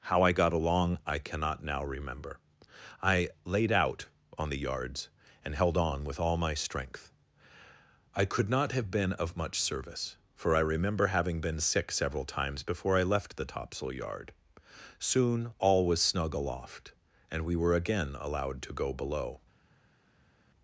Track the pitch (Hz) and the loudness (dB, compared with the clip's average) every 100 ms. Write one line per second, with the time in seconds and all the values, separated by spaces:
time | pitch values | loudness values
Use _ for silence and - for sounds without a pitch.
0 | - 90 90 87 85 82 82 87 87 87 | 2 4 4 6 4 4 2 4 2 0
1 | - 73 73 78 78 76 73 71 69 67 | -2 -6 -4 -4 -4 -4 -4 -4 -4 -6
2 | 69 67 71 - _ _ - - - - | -8 -10 -12 -14 _ _ -20 -20 -20 -4
3 | 95 95 87 - 87 98 113 101 71 - | 2 2 0 -6 -2 0 2 4 2 -2
4 | - _ _ - 76 71 67 65 64 69 | -14 _ _ -6 -4 -2 -4 -4 -6 -8
5 | - _ - - - 76 90 87 82 69 | -12 _ -20 -12 -8 2 4 4 2 0
6 | 73 69 85 85 80 73 - 73 65 - | -4 -2 0 2 0 -2 -4 -6 -8 -14
7 | - _ _ _ - - - - _ _ | -20 _ _ _ -20 -20 -20 -20 _ _
8 | _ - 98 - 101 127 143 127 104 101 | _ 0 0 2 2 2 2 -2 0 0
9 | 95 - 85 85 80 - - 69 - - | 0 0 -2 -2 -4 -2 -2 -4 -8 -10
10 | - - _ - 85 80 80 80 98 107 | -10 -12 _ -4 2 4 4 2 0 2
11 | 98 92 87 82 80 80 - - - - | 2 2 0 0 -2 -2 0 0 -2 -2
12 | 69 71 67 - 69 71 - 85 98 95 | -2 -2 -4 -4 -4 -4 -6 -2 2 2
13 | 92 101 - - 67 - - - 65 65 | 4 2 -2 -8 -8 -8 -10 -8 -8 -6
14 | 50 50 - - _ - - - - - | -8 -8 -12 -20 _ -20 -20 -20 -20 -8
15 | - 127 120 117 117 - 98 95 90 85 | 0 4 4 2 -2 2 6 6 6 4
16 | - 92 80 73 71 64 - - - _ | 2 2 0 0 -4 -6 -12 -18 -20 _
17 | _ _ _ 80 80 87 85 85 85 107 | _ _ _ -4 0 2 4 4 2 0
18 | 71 67 73 73 69 67 - 69 69 67 | -2 -4 -4 -2 -2 -6 -8 -4 -4 -2
19 | 69 73 62 - _ _ _ _ _ _ | -4 -2 -4 -8 _ _ _ _ _ _
20 | _ _ _ _ _ _ | _ _ _ _ _ _